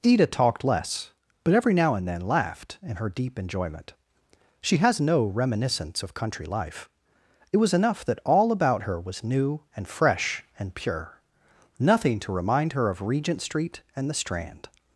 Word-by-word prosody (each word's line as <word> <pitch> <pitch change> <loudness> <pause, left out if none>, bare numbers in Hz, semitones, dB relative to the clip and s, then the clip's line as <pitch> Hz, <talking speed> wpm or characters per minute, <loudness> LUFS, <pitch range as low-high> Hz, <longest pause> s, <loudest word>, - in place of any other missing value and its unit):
Ida 240 -5 +7
talked 120 -3 +1
less, - - -1 0.3
but 170 - +4
every 235 -2 +5
now 165 -2 +4
and 95 -3 -4
then 85 -1 -5
laughed 90 - -2
in - - -8
her 110 -1 -4
deep 125 +6 -6
enjoyment. 90 -5 -7 0.7
She - - +2
has 240 -5 +4
no 155 -3 +3
reminiscence 120 +3 -1
of - - -10
country - - -6
life - - -7 0.6
it - - +6
was 210 -3 +4
enough 205 +3 +2
that - - -1
all 215 +4 +5
about 130 - +2
her 95 -4 -4
was 90 +5 -10
new 135 +5 0 0.2
and 100 -4 -8
fresh - - +1 0.2
and 95 -2 -8
pure; - - -6 0.6
nothing 150 - +4
to 100 -1 -7
remind 135 - +1
her 120 -6 +1
of 95 - -9
Regent 145 - -2
Street 160 +2 -4
and 135 +1 -3
the 155 - -4
Strand. 85 - -5
130 Hz, 175 wpm, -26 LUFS, -, 0.7 s, Ida